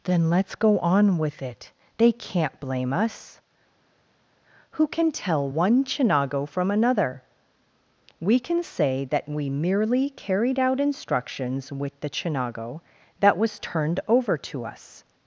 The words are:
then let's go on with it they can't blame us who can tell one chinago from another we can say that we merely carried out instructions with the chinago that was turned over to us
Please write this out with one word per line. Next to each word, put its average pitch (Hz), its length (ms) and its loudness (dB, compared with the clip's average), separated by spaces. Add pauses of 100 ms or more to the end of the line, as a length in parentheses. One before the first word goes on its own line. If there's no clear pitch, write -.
then 165 260 2
let's 175 260 0
go 214 240 2
on 190 380 4
with 156 240 -2
it 127 300 -12 (260)
they 233 140 6
can't 175 480 -2
blame 127 320 -2
us - 480 -4 (1300)
who 311 160 2
can 330 240 0
tell 147 380 -2
one 185 360 2
chinago 143 640 0
from 185 220 -2
another 208 540 0 (960)
we 214 200 2
can 339 240 -2
say 135 420 0
that 139 220 -2
we 147 220 -4
merely 208 600 0
carried 240 480 -2
out 262 200 0
instructions 135 920 -2
with 139 300 -6
the 147 80 -6
chinago 127 720 -4 (380)
that 196 180 6
was 214 220 -2
turned 165 480 -2
over 226 300 2
to 123 280 -8
us - 380 -14 (240)